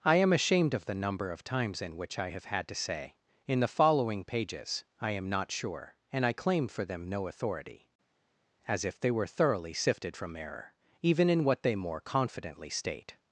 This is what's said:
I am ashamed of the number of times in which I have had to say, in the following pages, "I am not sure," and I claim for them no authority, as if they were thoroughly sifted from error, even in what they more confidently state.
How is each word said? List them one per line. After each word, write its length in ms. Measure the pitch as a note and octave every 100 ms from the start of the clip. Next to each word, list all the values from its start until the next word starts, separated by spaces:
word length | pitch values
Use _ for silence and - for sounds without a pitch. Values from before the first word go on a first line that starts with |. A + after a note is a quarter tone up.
I 120 | D#3+
am 180 | E3+ F#3+
ashamed 400 | F3 - F#3 D#3
of 120 | B2
the 100 | -
number 340 | G2 G2 G2 F#2+
of 140 | E2+
times 360 | - C3 A2+ F#2+
in 160 | F2+
which 220 | D#2+ F2 -
I 140 | F#2
have 140 | F2+
had 220 | - G2 F2
to 60 |
say, 420 | - - D#2+ C#2 _ _ _
in 140 | - B2+
the 80 | A#2+
following 560 | - D#3 D3+ A#2 G2+
pages, 580 | F2+ A#2 G#2 E2+ - - - _
"I 120 | A2
am 180 | G2+ F#2+
not 220 | G2 F#2+
sure," 440 | - A2 D#2+ - _ _
and 140 | C3+
I 80 | B2
claim 360 | A#2 F#3 F3+ B2
for 160 | -
them 220 | F#2 F2 F2+
no 200 | G2+ F#2
authority, 640 | - A#2 E2+ - - _ _ _ _ _ _ _ _ -
as 160 | G2+
if 160 | F#2+ -
they 100 | B2+
were 160 | A2+ G2
thoroughly 460 | - D#3 G2+ E2
sifted 460 | D#2+ - A2+ F2 -
from 200 | F2 D#2+
error, 380 | D2+ - - _ _ _
even 260 | E3+ D#3+ F3
in 140 | E3+
what 180 | C#3 B2+
they 140 | C3 G2+
more 240 | F2+ D#2
confidently 720 | - C3+ B2+ - E2+ D2+ D#2
state. 460 | - - C#2+ - - _